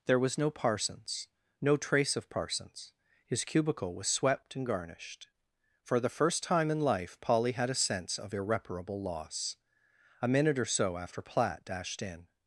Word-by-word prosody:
There 130 -1 +5
was 130 0 +1
no 150 0 +3
Parsons, 105 -8 -1 0.3
no 145 +1 +5
trace 140 0 +3
of - - -6
Parsons. - - -5 0.3
His - - 0
cubicle 150 - 0
was 95 +2 -5
swept 135 0 +2
and 130 -1 -4
garnished. 90 -9 -6 0.6
For 125 - +2
the - - 0
first 155 +4 +2
time 165 -4 +3
in 155 0 +1
life 95 -12 0
Polly 120 +1 +3
had 125 0 -1
a - - -1
sense 95 -8 +1
of 105 0 -11
irreparable 100 -2 -3
loss. 80 -5 -4 0.6
A 120 - +1
minute 140 +1 +4
or 115 - +1
so 90 -2 +2
after 90 0 -9
Platt - - -1
dashed - - -6
in. 85 -2 -9
120 Hz, 170 wpm, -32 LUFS, 95-140 Hz, 0.6 s, There